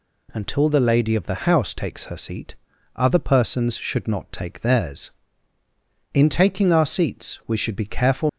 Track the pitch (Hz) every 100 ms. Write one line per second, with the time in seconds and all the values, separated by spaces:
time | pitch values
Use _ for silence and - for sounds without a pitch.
0 | _ _ - 113 101 - 151 147 120 117
1 | 113 110 90 95 - 165 101 - 95 -
2 | - 85 - 90 - - _ _ _ -
3 | 127 170 - 131 120 127 120 - - 123
4 | 110 101 - - 87 - 117 123 80 69
5 | - _ _ _ _ _ _ _ _ _
6 | _ 139 151 - 196 - 190 165 143 -
7 | 156 - - - - 110 - 101 104 -
8 | 127 135 151